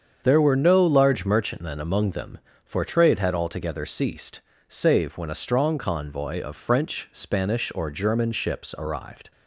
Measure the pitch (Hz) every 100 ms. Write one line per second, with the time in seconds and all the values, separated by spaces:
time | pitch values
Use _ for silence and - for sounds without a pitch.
0 | _ _ 127 151 147 135 160 185 180 139
1 | 139 110 90 107 - - 85 76 80 98
2 | 104 85 53 - _ _ _ 98 - -
3 | 170 101 95 87 85 90 82 76 73 -
4 | 135 - - - _ _ _ - 165 120
5 | 76 - 80 76 - 123 151 156 - 80
6 | 73 71 71 90 - - - 123 156 -
7 | - - - 98 95 120 - 95 78 78
8 | 104 117 117 110 - 80 - - 78 73
9 | - - - _